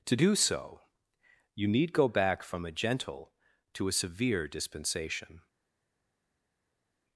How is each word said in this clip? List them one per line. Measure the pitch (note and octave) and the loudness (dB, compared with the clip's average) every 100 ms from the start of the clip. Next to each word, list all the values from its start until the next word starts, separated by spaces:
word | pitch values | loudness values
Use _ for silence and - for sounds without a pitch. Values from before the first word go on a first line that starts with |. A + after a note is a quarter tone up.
To | - | 2
do | A#2+ F3+ G#3 | 4 6 4
so | - C#2+ - - _ _ _ _ _ _ _ - | 2 0 -6 -16 _ _ _ _ _ _ _ -2
you | G2+ | 2
need | A2+ E3 | 2 2
go | - C3 | 4 4
back | G#2 F#2+ F2+ | 4 2 0
from | - F2+ | -4 -8
a | E2+ | -6
gentle | D#2+ A2 B2+ - C2+ C2+ _ _ _ _ | -4 -2 -2 -4 -10 -14 _ _ _ _
to | - F#2+ | -4 -2
a | |
severe | - F#2 F2 B2+ G2 D2+ | -2 -4 -2 0 0 -2
dispensation. | D#2 - D#2 D2+ F2+ D#2+ - - E2 _ _ _ _ _ _ _ _ _ _ _ _ _ _ _ _ _ | -6 -8 -6 -6 -4 -6 -8 -10 -20 _ _ _ _ _ _ _ _ _ _ _ _ _ _ _ _ _